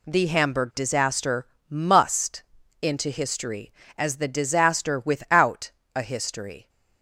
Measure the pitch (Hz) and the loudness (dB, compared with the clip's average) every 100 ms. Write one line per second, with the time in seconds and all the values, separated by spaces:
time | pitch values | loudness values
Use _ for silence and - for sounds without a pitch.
0 | - 180 180 160 147 131 127 - 131 143 | 0 0 2 2 2 0 -4 -4 -2 0
1 | 135 - 143 123 - _ _ 147 170 190 | 0 0 -2 -4 -6 _ _ -6 6 6
2 | - - - - _ - _ _ 160 143 | 6 -2 -6 -10 _ -20 _ _ -4 -4
3 | 151 135 135 - 123 104 110 _ - - | -6 -6 -6 -6 -8 -10 -12 _ -20 -6
4 | 151 139 143 135 135 165 165 165 - 139 | -6 -4 -4 -4 0 4 4 2 -4 -4
5 | 147 143 - 170 131 - - _ _ 131 | -2 -4 4 6 6 0 -16 _ _ -8
6 | 110 123 - - 101 87 _ _ _ _ | -6 -6 -8 -8 -12 -14 _ _ _ _